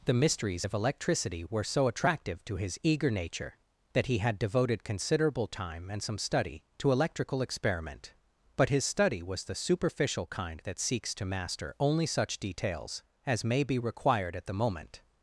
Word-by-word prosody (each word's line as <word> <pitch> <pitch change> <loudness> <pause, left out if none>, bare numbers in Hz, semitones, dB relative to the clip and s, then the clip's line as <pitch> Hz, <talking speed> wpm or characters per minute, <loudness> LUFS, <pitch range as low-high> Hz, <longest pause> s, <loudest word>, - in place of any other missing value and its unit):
The 135 - +4
mysteries 115 - +3
of 105 - -3
electricity 115 - 0
were 105 +4 -2
so 135 +1 +3
attractive 115 - 0
to 100 - -5
his 95 -2 -4
eager 155 -3 +4
nature 90 -6 -4 0.4
that - - +4
he 125 -2 +2
had 115 -5 +1
devoted 120 +1 +2
considerable 125 - +1
time 90 -2 -8
and 105 -1 -5
some 105 -1 -3
study - - 0 0.2
to 140 - +4
electrical 140 -2 +1
experiment; 90 - -3 0.4
but 135 - +5
his 140 -1 +3
study 200 - +3
was 95 +1 -5
the 95 - -7
superficial 180 -2 +1
kind 80 -3 -7
that - - -8
seeks - - 0
to - - -6
master 95 -1 -4
only 155 +3 +4
such - - 0
details 95 -5 -4 0.2
as - - +1
may 125 +5 +3
be 135 -2 0
required 115 - +1
at 85 - -9
the 105 - -6
moment. 95 -7 -3
115 Hz, 175 wpm, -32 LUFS, 95-140 Hz, 0.4 s, but